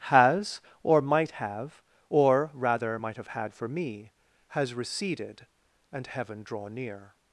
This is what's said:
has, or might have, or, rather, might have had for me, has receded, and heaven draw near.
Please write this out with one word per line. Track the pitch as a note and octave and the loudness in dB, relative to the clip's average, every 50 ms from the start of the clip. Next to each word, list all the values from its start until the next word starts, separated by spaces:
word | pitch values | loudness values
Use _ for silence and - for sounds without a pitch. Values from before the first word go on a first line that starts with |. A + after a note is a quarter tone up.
| - | 0
has, | - C#3+ C3 B2 B2+ D#3 G3 G#3 - - - _ - - _ - | 8 8 8 8 8 6 2 -4 -8 -12 -14 _ -20 -20 _ 2
or | - D#3+ D3+ | 4 4 4
might | C3+ C#3 D3 D#3 D#3+ D3+ | 4 4 2 2 2 -2
have, | - - B2+ G#2 G2+ G#2+ B2 D3+ - _ _ _ _ _ _ _ | -6 -8 -8 -8 -6 -8 -10 -12 -14 _ _ _ _ _ _ _
or, | - D3 C#3 C3+ C3 C3+ D3+ D#3 D3 | 4 6 6 6 6 4 2 -2 -6
rather, | C3 B2 B2 A#2 A2+ A#2 A2+ A2+ | -2 0 0 0 0 0 -4 -4
might | A2+ A2+ A2 G#2 | -4 -6 -8 -8
have | - A2 - | -10 -12 -10
had | - A#2 A2 G#2+ - | -8 -8 -8 -8 -8
for | - A#2+ | -8 -8
me, | A#2 C#3 E3+ F3 C3+ G#2+ G#2 G#2+ G#2+ _ _ _ _ _ _ _ _ | -6 -4 -6 -6 -6 -8 -10 -16 -20 _ _ _ _ _ _ _ _
has | - D3+ C#3 B2 B2 | -4 -4 -2 -2 -4
receded, | B2 A#2+ - - - G#3 F#3+ D#3+ - G#2 G#2 G#2 - - _ _ _ _ _ _ _ _ _ | -8 -8 -6 -6 -6 -4 -4 -4 -6 -8 -12 -12 -18 -20 _ _ _ _ _ _ _ _ _
and | - C3+ B2+ | -12 -10 -10
heaven | - - C3+ A#2+ - G#2+ G#2+ | -8 -8 -8 -8 -8 -10 -14
draw | G#2 - A#2+ G#2 G2+ G2+ | -10 -10 -10 -10 -8 -10
near. | A2 B2+ C3 A#2 G2+ G2+ G2 G2+ _ _ _ _ | -10 -10 -10 -10 -10 -14 -16 -20 _ _ _ _